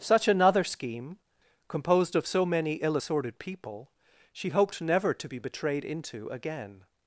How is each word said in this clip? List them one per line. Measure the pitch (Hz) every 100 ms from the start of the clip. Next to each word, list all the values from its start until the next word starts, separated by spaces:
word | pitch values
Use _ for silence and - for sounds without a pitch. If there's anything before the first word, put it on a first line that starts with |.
Such | - 233 -
another | 196 185 190
scheme, | 175 - 123 117 131 185 _ _ _ _ _
composed | 156 156 180 180
of | 170
so | - 185
many | 180 170 156 151
ill | 156
assorted | 147 - 156 123 -
people, | - 190 117 104 131 _ _ _ _
she | - 185
hoped | 175 202 -
never | 165 180 185
to | - 151
be | 127
betrayed | 120 - 151 143
into | 120 160 - 110 110
again. | 127 156 156 101 98 98 _